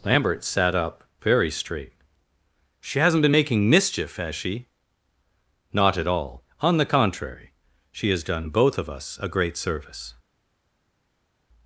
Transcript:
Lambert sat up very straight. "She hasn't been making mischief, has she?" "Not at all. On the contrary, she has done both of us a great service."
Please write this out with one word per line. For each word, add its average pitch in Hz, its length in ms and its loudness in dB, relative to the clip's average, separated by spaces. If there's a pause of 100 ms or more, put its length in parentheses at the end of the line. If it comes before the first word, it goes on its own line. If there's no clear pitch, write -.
Lambert 107 400 0
sat 90 300 0
up 82 300 -4 (180)
very 107 300 2
straight. 76 420 -10 (840)
"She - 180 -6
hasn't 160 240 2
been 147 140 4
making 139 360 2
mischief, 117 500 2
has 80 180 -4
she?" 107 320 -6 (1040)
"Not 98 240 4
at 82 100 -2
all. 80 380 -4 (160)
On 170 160 2
the 151 80 2
contrary, 90 680 -2 (380)
she 104 200 -2
has 87 120 0
done 80 280 -4
both 120 260 2
of 80 140 -6
us - 320 -12
a 95 60 -6
great 87 280 -2
service." - 560 -8 (1500)